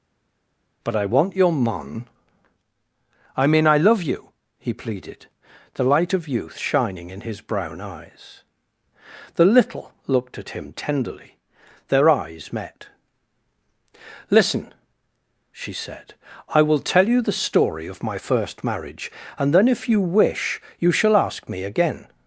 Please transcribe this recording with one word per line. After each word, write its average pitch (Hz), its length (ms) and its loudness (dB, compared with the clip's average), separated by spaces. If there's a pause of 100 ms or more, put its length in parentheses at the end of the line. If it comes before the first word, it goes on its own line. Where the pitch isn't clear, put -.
(840)
"But 113 120 -4
I 104 100 0
want 160 300 0
your 180 160 2
mon 113 560 -4 (1300)
I 135 100 2
mean 156 220 4
I 151 100 6
love 196 240 4
you," 143 300 -6 (260)
he 113 160 -6
pleaded, 104 540 -10 (460)
the 131 100 -2
light 151 280 2
of 165 160 -2
youth 101 300 -4
shining 95 540 -2
in 98 100 -10
his 110 180 -8
brown 87 400 -6
eyes. 87 640 -14 (920)
The 170 100 6
Little 220 480 2 (140)
looked 127 300 0
at 101 120 -12
him 76 220 -10
tenderly. - 680 -6 (500)
Their 143 220 6
eyes 82 440 -2
met. - 360 -10 (1400)
"Listen," - 440 2 (760)
she - 220 -12
said. - 400 -14 (340)
"I 156 140 2
will 151 180 2
tell 196 300 2
you 247 100 2
the - 260 -4
story 85 400 0
of 92 180 -10
my 107 140 -4
first 113 460 -2
marriage, 87 480 -6 (260)
and 143 180 0
then 202 120 6
if 254 220 0
you 214 120 4
wish 180 600 0 (180)
you 170 140 2
shall 214 240 2
ask 113 320 0
me 92 160 -6
again." 104 440 -2 (180)